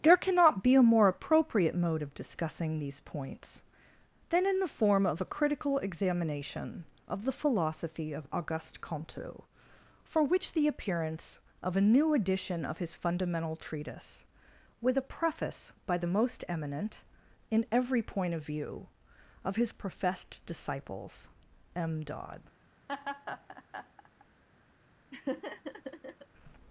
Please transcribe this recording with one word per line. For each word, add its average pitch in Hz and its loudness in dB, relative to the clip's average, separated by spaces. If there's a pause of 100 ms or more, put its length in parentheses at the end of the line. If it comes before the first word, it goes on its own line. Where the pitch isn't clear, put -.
There 349 10
cannot 349 4
be 254 8
a 269 10
more 226 8
appropriate 220 2
mode 170 0
of 139 -8
discussing 160 -4
these 139 -6
points - -10 (680)
than 370 2
in 381 2
the 381 0
form 202 2
of 165 0
a 180 -2
critical 285 0
examination 165 -4 (220)
of 202 -6
the 262 0
philosophy 165 -2
of 147 -8
Auguste 160 -6
Comte; - -10 (600)
for - 2
which 311 2
the 302 4
appearance 165 -2 (220)
of 180 -2
a 196 4
new 277 6
edition 185 0
of - -6
his 170 -4
fundamental 170 -2
treatise, - -10 (560)
with 247 2
a 269 2
preface - -4 (140)
by 180 0
the 170 0
most 208 0
eminent, 151 -4 (480)
in 220 4
every 247 2
point 185 -2
of 160 -4
view, 151 -6 (580)
of 196 -2
his 226 0
professed - -4
disciples, 139 -6 (460)
M. 160 -2
dodd - -10 (4000)